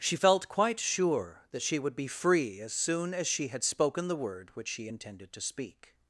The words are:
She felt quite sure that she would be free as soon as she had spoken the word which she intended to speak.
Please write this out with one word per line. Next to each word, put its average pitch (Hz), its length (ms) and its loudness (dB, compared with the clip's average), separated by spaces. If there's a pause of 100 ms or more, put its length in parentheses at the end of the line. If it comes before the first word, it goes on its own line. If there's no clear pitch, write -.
She - 120 0
felt 190 340 6
quite 226 320 2
sure 131 600 0 (100)
that 123 100 -6
she - 160 0
would 135 200 -2
be 143 100 -4
free 131 540 2
as 110 100 -10
soon 170 420 0
as 180 140 -2
she 143 220 -2
had 123 160 -4
spoken 160 420 2
the 175 80 0
word 95 380 -6
which 113 160 -8
she 110 200 -8
intended 104 460 -12
to - 80 -16
speak. - 560 -10 (140)